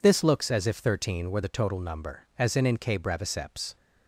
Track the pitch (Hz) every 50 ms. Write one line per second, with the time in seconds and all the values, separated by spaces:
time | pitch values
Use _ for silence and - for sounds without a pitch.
0 | - 202 190 - - 160 143 - - - 127 107 92 113 104 - - 120 101 92
1 | - 107 92 85 85 90 98 104 95 95 - - 110 98 98 92 90 85 80 78
2 | 78 76 67 - _ _ _ - 123 117 - 139 131 127 120 110 - 123 107 90
3 | 82 95 87 80 - - - - 71 71 _ - - - - _ _ _ _ _
4 | _